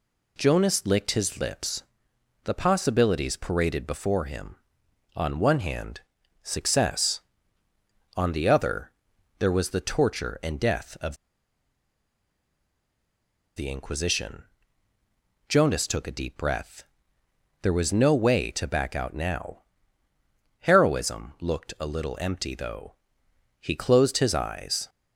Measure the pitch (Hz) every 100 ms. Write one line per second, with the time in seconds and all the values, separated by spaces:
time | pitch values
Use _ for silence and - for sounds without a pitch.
0 | _ _ _ - 139 170 196 - 98 101
1 | - 117 98 - - - - - _ _
2 | _ _ _ _ - - 180 190 - 117
3 | 117 80 67 - - 87 85 76 71 73
4 | 98 98 71 65 55 - _ _ _ _
5 | _ 87 78 73 113 151 87 60 53 -
6 | _ _ _ _ - - - 139 98 -
7 | - - _ _ _ _ _ _ _ _
8 | _ - 90 78 85 147 - 50 - _
9 | _ _ _ _ 101 92 87 92 - -
10 | 131 - 60 - 82 73 117 73 - -
11 | 80 71 _ _ _ _ _ _ _ _
12 | _ _ _ _ _ _ _ _ _ _
13 | _ _ _ _ _ - 69 67 - 71
14 | 87 - 53 - - _ _ _ _ _
15 | _ _ _ _ _ 143 151 87 - 82
16 | 73 69 64 - 73 60 - - _ _
17 | _ _ _ _ _ _ 98 87 82 101
18 | 139 143 113 117 57 - 76 78 65 -
19 | 64 - 85 82 - - _ _ _ _
20 | _ _ _ _ _ _ - 190 127 65
21 | - 55 57 - 85 78 - - 76 78
22 | 76 - 92 90 - 65 62 53 - _
23 | _ _ _ _ _ _ - 78 - 123
24 | 135 - 123 78 57 50 50 - - _
25 | _